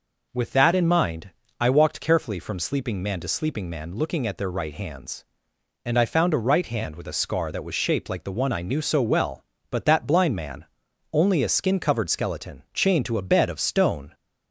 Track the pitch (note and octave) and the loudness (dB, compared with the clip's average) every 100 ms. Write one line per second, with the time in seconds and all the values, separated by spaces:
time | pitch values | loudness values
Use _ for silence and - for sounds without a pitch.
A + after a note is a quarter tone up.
0 | _ _ _ B2 A#2+ C3+ C#3+ F3+ E3+ F3 | _ _ _ -4 0 4 4 4 4 4
1 | G2 D#2+ G2+ _ _ _ A#2+ C3+ D#3 - | 2 -2 -12 _ _ _ 4 6 4 2
2 | - D#3+ - F#2 - F#2+ - C#3+ B2+ G2 | 2 2 2 -6 -4 -6 -2 -2 -2 -4
3 | G2+ F#2 E2+ - D#3 A2 F2+ D#2+ D#2+ G2 | -2 -4 -4 -2 -2 -2 -6 -6 -6 -4
4 | D#3+ D#3+ A2+ F#2 G2 F2+ D#2+ D2 F2+ C2+ | -2 0 -2 -2 -4 -2 -6 -6 -8 -8
5 | A#1 - _ _ _ _ _ _ A#2+ A#2+ | -12 -14 _ _ _ _ _ _ -2 2
6 | A#2 D#3 F3 D3 A2 D#3+ F3 A2+ E2 D#2 | 2 2 2 2 2 0 0 -4 -4 -8
7 | E2 - - F#2+ D#2+ F2 D#2+ - - C#3+ | -6 -6 -2 -2 -2 -4 -6 -4 -2 -2
8 | - F#2 - F#2+ C3 F#2 F2 C#3+ - D3+ | -2 -6 -4 -2 -2 -2 -2 -2 0 0
9 | A#2 D#3+ D#2+ C2+ _ _ _ A#2 D3+ D#3 | 2 0 0 -6 _ _ _ -2 2 2
10 | A#2 E3+ F3 F#2+ D2+ C#2 - _ _ _ | 4 2 2 0 -4 -8 -14 _ _ _
11 | _ D3+ G3 F3 G#2+ - F#3 F#3+ - A2+ | _ 2 2 2 0 0 0 0 2 0
12 | F2+ - G#2 E2 - C#2+ _ - F#3+ F3 | 0 -2 -2 -4 -8 -14 _ -2 2 2
13 | - A2+ F#2+ F3+ G2+ D#2+ - - E3 D#2+ | 0 -4 2 2 2 -2 -2 2 2 0
14 | C#2+ _ _ _ _ | -8 _ _ _ _